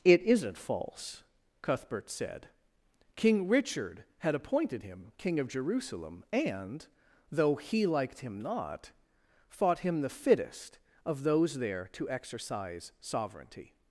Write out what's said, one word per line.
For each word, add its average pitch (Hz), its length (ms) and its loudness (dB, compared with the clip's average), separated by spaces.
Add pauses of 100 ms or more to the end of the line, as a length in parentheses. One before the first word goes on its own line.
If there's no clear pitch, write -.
"It 175 200 10
isn't 180 340 4
false," - 640 -8 (380)
Cuthbert - 480 -4
said. - 380 -8 (680)
"King 214 320 4
Richard 147 580 0 (140)
had 156 160 0
appointed 262 480 -2
him 92 340 -14
King 170 220 0
of 135 80 0
Jerusalem; 117 840 -6
and, 127 560 -4 (420)
though 147 260 2
he 220 300 0
liked 147 340 -2
him 107 220 -10
not, 123 500 -8 (580)
thought 175 300 2
him 170 220 0
the 135 80 0
fittest - 680 2 (260)
of 139 180 -4
those 151 360 4
there 95 340 -2
to 139 160 -6
exercise 104 920 -8
sovereignty. 92 760 -8 (160)